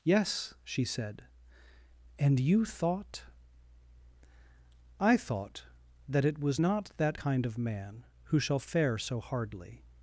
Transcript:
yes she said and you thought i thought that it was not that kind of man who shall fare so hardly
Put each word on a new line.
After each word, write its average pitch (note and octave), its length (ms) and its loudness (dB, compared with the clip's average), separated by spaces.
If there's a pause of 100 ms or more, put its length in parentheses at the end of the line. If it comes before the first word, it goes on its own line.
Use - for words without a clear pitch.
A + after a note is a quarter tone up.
yes - 500 0 (100)
she - 200 -2
said A2 400 -6 (920)
and C#3 220 4
you F#3 260 4
thought - 580 -4 (1800)
i A3 180 6
thought G2+ 460 -6 (440)
that C#3 180 2
it D3 140 0
was C#3+ 200 0
not F#3+ 400 2
that D3+ 240 0
kind C3 300 0
of A2+ 120 -6
man G#2+ 480 -6 (200)
who D3+ 140 2
shall C#3 200 0
fare C#3 380 0
so A#2 220 -6
hardly G#2+ 640 -8 (180)